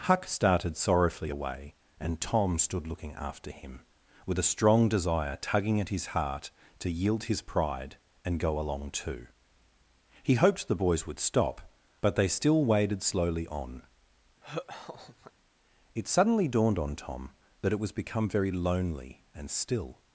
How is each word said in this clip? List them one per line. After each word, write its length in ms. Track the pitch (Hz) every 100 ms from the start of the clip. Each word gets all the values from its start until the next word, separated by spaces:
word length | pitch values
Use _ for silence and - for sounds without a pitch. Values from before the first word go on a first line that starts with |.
Huck 200 | - 185
started 500 | - - 104 90 90 80
sorrowfully 540 | - 87 85 - 78
away, 500 | 71 67 65 71 _ _ _
and 180 | - 82
Tom 400 | - 113 95 85
stood 260 | - 92 78
looking 280 | 80 78
after 360 | - 71 - -
him, 360 | - 67 65 _ _ _ - -
with 140 | 90
a 100 | 85
strong 400 | - 107 113 113
desire 480 | 104 85 82 73 69
tugging 400 | - 104 104 107
at 100 | 92
his 180 | 95 -
heart 420 | 92 73 69 - _ - _
to 100 | 92
yield 360 | 85 98 110 -
his 180 | 104
pride 540 | - 92 78 65 69 - _ _ -
and 140 | 82
go 200 | 82 76
along 300 | 76 71 71
too. 380 | - - 64 60 _ _ _ _ _ _ _ _ -
He 100 | -
hoped 340 | 120 185 - -
the 160 | 90
boys 220 | 90 82 -
would 140 | 76
stop, 500 | - - 78 - - _ _ _
but 140 | 104 95
they 120 | 95
still 380 | - 147 156 131
waded 380 | 107 104 101
slowly 420 | - 95 85 82 82
on. 360 | 73 65 64 - _ _ _ _ _ - 156 - - - - - 120 - _ _ _ _ _ _
It 140 | - 101
suddenly 400 | - 202 226 160
dawned 300 | 117 110 92
on 180 | 73 73
Tom 360 | - 65 65 _ _ _
that 140 | 98
it 60 | 101
was 120 | 104
become 380 | - - 113 107
very 220 | 104 98
lonely 760 | 90 87 90 90 73 64 - _
and 160 | 82 71
still. 500 | - - 120 67 62 _